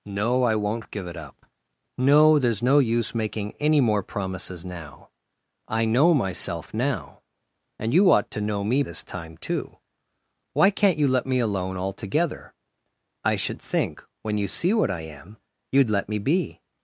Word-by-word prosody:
No, 110 +6 0
I 115 -3 +2
won't 105 +2 -3
give 100 -3 -6
it 85 0 -8
up. 80 -5 -12 0.5
No, 150 +4 +5
there's 120 -4 -1
no 135 +4 +5
use 115 -4 0
making 110 -2 -3
any 150 0 +3
more 110 -6 +2
promises 95 -2 -4
now. 85 -5 -10 0.6
I 115 +1 0
know 140 +10 +4
myself 95 -9 -1
now. - - -3 0.6
And 110 +3 -3
you 180 +2 +6
ought 105 - +2
to 105 - -4
know 105 -1 -2
me 125 +7 +2
this - - -3
time, 80 -2 -9
too. - - -4 0.7
Why 195 - +5
can't 195 -4 +2
you 145 -2 +3
let 130 -1 +1
me 130 -1 +1
alone 95 -4 -2
altogether? 100 - -3 0.7
I - - +2
should - - -2
think, - - -3 0.2
when 105 -1 -3
you 100 -1 -1
see 180 +6 +3
what 220 - +2
I 85 -4 -4
am, 80 +7 -12 0.3
you'd 135 -4 +3
let 100 0 -1
me 105 - -1
be. 155 - -1
110 Hz, 170 wpm, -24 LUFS, 100-135 Hz, 0.7 s, you